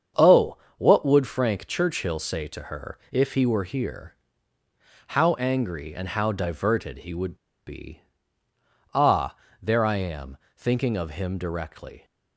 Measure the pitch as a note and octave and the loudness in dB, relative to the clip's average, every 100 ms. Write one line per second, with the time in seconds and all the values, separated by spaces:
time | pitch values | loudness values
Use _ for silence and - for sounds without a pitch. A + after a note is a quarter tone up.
0 | _ - E3 D#3+ E2 - _ _ A#2+ G3 | _ 6 8 8 6 -6 _ _ 4 6
1 | C#3 C#3+ C3 - A#2+ G2+ - - F3 - | 6 4 4 0 0 0 -4 -2 -2 -2
2 | F#2 D#2+ - E2+ D2+ - - C#2+ - - | -4 -4 -4 -6 -6 -10 -10 -12 -12 -16
3 | _ B2 C3+ C3+ B2 A2 F#2 C3+ G2 - | _ -2 0 2 2 2 -2 -4 -4 -6
4 | - _ _ _ _ _ _ _ _ - | -16 _ _ _ _ _ _ _ _ -20
5 | - C#3 E3+ - B2+ C3 G#2 E2 D2+ D#2+ | -4 2 2 2 0 0 -2 -4 -8 -8
6 | F#2 A2 G#2+ G2 F2 E2 G2+ A2+ - C2+ | -6 -2 -2 -2 -4 -2 0 0 -4 -12
7 | F2 E2+ F#2 E2+ _ _ - D2 D2 D#2 | -10 -6 -6 -8 _ _ -16 -14 -14 -18
8 | _ _ _ _ _ _ _ _ _ C3+ | _ _ _ _ _ _ _ _ _ 2
9 | C#3+ F2+ C2+ - _ _ F#2+ A2+ A2 G#2 | 4 2 -2 -10 _ _ 0 2 2 0
10 | F2+ D2+ C2+ C#2 _ _ - B2 C3 G#2 | -4 -6 -12 -16 _ _ -2 0 0 -2
11 | E2 D2+ F#2 F#2 F2 E2+ D#2+ - C#2 - | -4 -6 -4 -4 -4 -6 -8 -12 -18 -18
12 | _ _ _ | _ _ _